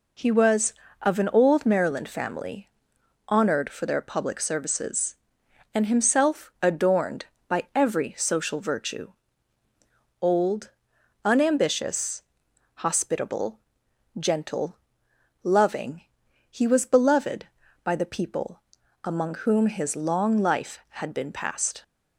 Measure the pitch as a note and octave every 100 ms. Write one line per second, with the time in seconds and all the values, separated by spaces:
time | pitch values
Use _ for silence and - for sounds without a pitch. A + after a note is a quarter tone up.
0 | _ - B3 A3+ A3 A3 - - - _
1 | G3+ F#3+ G3 A3 C4 D4+ A3+ G3 F3 C#3
2 | D3+ - B2+ D#2+ F#2 G3+ - _ _ _
3 | _ _ - G#3+ G#3+ D3 C3 - E3 C#3+
4 | - E3 D3 - - D#3 C3+ - - -
5 | - - _ _ _ _ _ A3 G#3 A#3+
6 | - C#4 D4 D4+ - _ F3+ D#3+ F#3 F#3
7 | A#2 - - _ _ F3+ - C4 C4+ E3
8 | C3+ - - E3 - D#3 D#3 B2 - -
9 | - _ _ _ _ _ _ _ _ _
10 | _ _ F3 F3 F3+ G#3+ - _ _ _
11 | _ _ G3+ B3 D#4 D4 D#3+ - - -
12 | - - _ _ _ _ _ - E3 -
13 | - D#3+ C3 A2 G#2 A3 _ _ _ _
14 | _ F#3+ F3 D#3+ D3+ C3 D3+ - _ _
15 | _ _ _ _ F3 G3 G#3+ - B2 E3
16 | _ _ _ _ _ - A#3 B3+ - B3+
17 | B3+ D4 - - - _ _ _ - E3+
18 | E3+ - E3+ D#3 - F3+ _ _ _ _
19 | - E3 E3 E3 - G#3+ A3 G#3+ D3 D#3
20 | D#3 E3+ G#3+ A3 F#3+ D3+ E3 - _ -
21 | D#3 C#3+ C#3 - - - - - _ _
22 | _